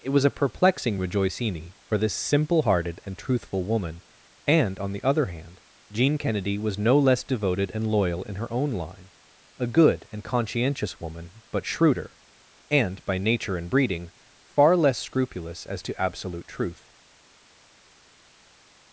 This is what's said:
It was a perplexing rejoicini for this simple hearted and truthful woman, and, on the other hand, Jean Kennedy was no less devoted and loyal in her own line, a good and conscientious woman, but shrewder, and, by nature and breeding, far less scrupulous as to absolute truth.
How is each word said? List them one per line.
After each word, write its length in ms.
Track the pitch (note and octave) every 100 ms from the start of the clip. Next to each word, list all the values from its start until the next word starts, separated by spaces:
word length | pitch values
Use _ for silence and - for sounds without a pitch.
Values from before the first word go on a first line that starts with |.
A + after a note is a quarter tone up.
It 80 | C3+
was 160 | C#3
a 60 | C3+
perplexing 640 | - C3 - F#3 - A#2+ G2
rejoicini 760 | F#2 G2+ F#2+ - A#2 E2+ E2 -
for 140 | _ G#2+
this 160 | G#2+
simple 480 | - - D3 D3+ E3+
hearted 400 | A#2 F2+ E2+ E2
and 120 | - F#2+
truthful 480 | - B2 - G2
woman, 400 | F#2 A2 E2+ E2 - - _ _ -
and, 320 | D#3+ G#2+ F#2+
on 140 | G2
the 100 | G2
other 220 | B2+ D3 A2
hand, 340 | E2+ D#2+ F2+ _ _ _
Jean 260 | G#2 C3+ D3
Kennedy 400 | - G#2+ F#2+ G2+
was 220 | A2 G2
no 180 | G#2+ C#3+
less 280 | C3+ B2+
devoted 460 | - B2 G2 F#2 G2
and 100 | A2+
loyal 380 | A2 G#2+ F#2 E2+
in 140 | - F#2+
her 140 | A#2
own 220 | A#2+ D3
line, 380 | G#2 D#2+ - F#2 _ _ _ _ -
a 80 | B2
good 400 | D3 D3+ E2+ -
and 100 | G#2+
conscientious 760 | - B2 A2+ A#2 B2+ C3+ G#2 -
woman, 420 | E2 E2 E2+ A2 _
but 140 | G2+
shrewder, 520 | - - E3 F#2 - _ _ _ _ _ _
and, 340 | C#3+ G2+ G2
by 120 | - F#2
nature 400 | G2+ A#2 - F2+
and 120 | F2
breeding, 420 | B2+ B2+ E2+ F2 _ _ _
far 320 | _ - D#3+ F3+
less 220 | D3+ B2+
scrupulous 680 | - C3 C3 F#2 E2 E2
as 180 | - G2
to 180 | - A2
absolute 460 | F#2 F2+ F#2+ E2+ -
truth. 460 | - G2+ E2+ _ _ _ _ _ _ _ _ _ _ _ _ _ _ _ _ _ _ _ _ _